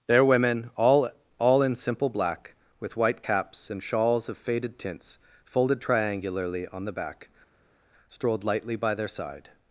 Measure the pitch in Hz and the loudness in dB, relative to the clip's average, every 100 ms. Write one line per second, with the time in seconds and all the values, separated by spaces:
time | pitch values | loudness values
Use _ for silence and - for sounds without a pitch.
0 | - 120 135 127 123 117 117 - 120 143 | 6 6 6 4 2 0 -6 2 4 4
1 | 131 - _ _ 120 135 135 120 - 117 | 2 -6 _ _ 4 4 2 -2 -4 -2
2 | 139 101 87 80 - _ _ _ 101 113 | -4 0 -2 -4 -14 _ _ _ -10 0
3 | 113 - - 101 - - - 98 - 113 | 0 0 -2 -2 -2 -12 -12 -10 -4 0
4 | 113 120 113 101 - 117 120 - 98 80 | 2 0 -2 -8 -4 -4 -4 -8 -10 -10
5 | - - _ _ _ 127 131 135 - 117 | -16 -20 _ _ _ 0 2 0 0 0
6 | 107 98 95 92 90 90 90 95 101 92 | 2 -2 -4 -4 -4 -4 -8 -8 -8 -6
7 | 80 - - _ _ _ _ _ _ _ | -8 -10 -20 _ _ _ _ _ _ _
8 | _ - 123 110 104 104 110 113 113 104 | _ -4 -2 0 0 -2 -2 -2 -2 -2
9 | 107 - 76 71 - _ _ | -4 -6 -10 -10 -18 _ _